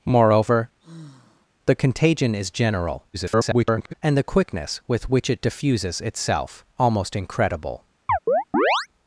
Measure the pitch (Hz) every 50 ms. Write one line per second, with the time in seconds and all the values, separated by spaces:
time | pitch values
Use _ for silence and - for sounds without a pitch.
0 | _ - 123 120 113 107 107 107 107 - 120 117 113 - _ _ _ 165 165 165
1 | 156 143 135 131 _ _ _ _ _ _ _ _ _ - 135 - - 131 120 -
2 | 160 165 160 - 143 120 107 101 101 - - - 120 113 107 90 85 82 67 65
3 | _ _ - 92 90 87 - 110 - - 110 120 113 - 110 110 - - - _
4 | - 156 147 139 131 - - 190 180 - - 85 73 - - - _ - 120 110
5 | - - 131 127 - - 123 - - 113 - - - 143 127 101 87 90 85 -
6 | - 113 - - - - 98 76 65 - - - _ _ _ - 127 120 110 101
7 | 90 - - 104 92 - - - 120 - 101 80 76 69 60 - _ _ _ _
8 | _ - 906 679 _ 453 539 698 880 _ - - - - 932 - - _ _ _
9 | _